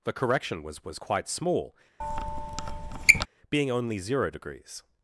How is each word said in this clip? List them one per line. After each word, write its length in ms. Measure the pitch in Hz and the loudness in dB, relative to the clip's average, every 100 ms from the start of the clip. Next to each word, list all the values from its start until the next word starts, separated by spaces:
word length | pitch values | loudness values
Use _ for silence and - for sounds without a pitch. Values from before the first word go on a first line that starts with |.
The 100 | - | -4
correction 500 | - 123 135 - 87 | 0 2 2 2 -4
was 200 | 76 76 | -6 -8
was 140 | - 76 | -10 -10
quite 320 | - 98 - | 0 0 0
small, 480 | - 170 143 73 _ _ _ - - - - - - - - - - - - - _ _ | -2 2 2 0 _ _ _ -2 -2 -2 -4 -4 -6 -4 -6 -6 0 4 4 2 _ _
being 180 | 147 139 | 2 2
only 300 | 120 120 104 | 2 0 -2
zero 320 | 95 135 90 | 0 2 2
degrees. 540 | - - 69 - - _ _ | 0 -10 -12 -14 -16 _ _